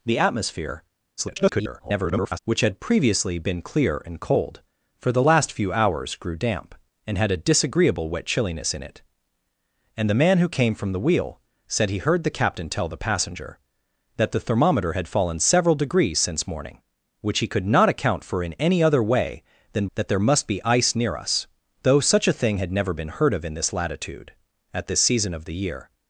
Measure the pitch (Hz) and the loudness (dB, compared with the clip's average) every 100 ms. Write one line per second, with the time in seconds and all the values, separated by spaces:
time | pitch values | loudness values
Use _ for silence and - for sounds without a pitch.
0 | 113 123 180 120 - - 76 - _ _ | 0 2 2 0 -6 -6 -8 -10 _ _
1 | _ - 98 - 190 135 - - - 101 | _ -10 -8 0 2 2 -4 -10 -4 -2
2 | 90 92 95 85 - 113 117 95 - 233 | 0 0 -2 -4 -2 2 0 -2 0 2
3 | 127 98 98 87 90 90 - 156 113 73 | 4 2 -2 -4 -4 -4 -4 0 0 0
4 | - 82 - 135 73 - _ _ _ _ | -8 -12 0 0 0 -10 _ _ _ _
5 | 127 123 139 160 - - 98 101 110 76 | -2 2 4 4 2 -2 -2 2 2 2
6 | 64 - 87 82 120 92 - - _ _ | -6 -8 -6 -2 -2 -4 -8 -20 _ _
7 | - 107 107 90 - 151 143 165 165 82 | -6 -2 0 0 2 2 2 4 2 2
8 | 80 82 - - 101 80 60 73 69 - | -4 -4 -2 -2 -2 -4 -6 -8 -10 -16
9 | _ _ _ _ _ _ _ _ _ - | _ _ _ _ _ _ _ _ _ -2
10 | 107 107 165 185 170 - 120 110 98 92 | 0 4 4 4 2 2 0 0 -4 -2
11 | 127 156 64 - _ _ _ - 104 98 | 0 0 -2 -10 _ _ _ -2 -2 0
12 | 147 175 160 - 117 - 80 - 85 80 | 0 0 -2 0 -2 -2 -6 -4 -4 -4
13 | - 104 - 87 - - _ _ _ _ | -4 -2 -4 -8 -14 -16 _ _ _ _
14 | _ - 110 113 - 113 165 131 87 87 | _ -2 0 0 0 2 4 2 0 -4
15 | 92 110 87 82 - 180 170 147 139 185 | -2 0 0 0 2 4 4 2 2 2
16 | 117 78 - 82 - 80 73 - _ _ | 2 0 -4 -4 -6 -8 -10 -16 _ _
17 | _ _ 104 - 107 - 92 143 214 - | _ _ -4 -2 -2 -2 2 4 4 2
18 | 135 85 - 92 87 78 160 180 160 143 | -2 -2 -4 -4 -4 -2 0 2 4 4
19 | 107 123 71 60 _ _ _ 107 98 - | 2 2 0 -6 _ _ _ -4 -2 -4
20 | 104 98 107 143 - 95 113 123 123 113 | -2 2 4 2 0 -2 2 2 2 0
21 | 117 65 - - - _ _ _ 127 143 | -2 -2 -4 -6 -6 _ _ _ 4 4
22 | - 202 - - 113 101 92 95 95 82 | 4 2 2 0 0 0 0 0 0 -2
23 | 78 - 147 92 82 78 - 95 85 71 | -6 0 0 0 -4 -4 -4 -2 -4 -6
24 | - 69 - _ _ _ _ 95 - 87 | -10 -12 -16 _ _ _ _ -10 -2 0
25 | 87 120 104 82 78 85 95 67 - _ | 2 2 0 -6 -8 -6 -6 -6 -14 _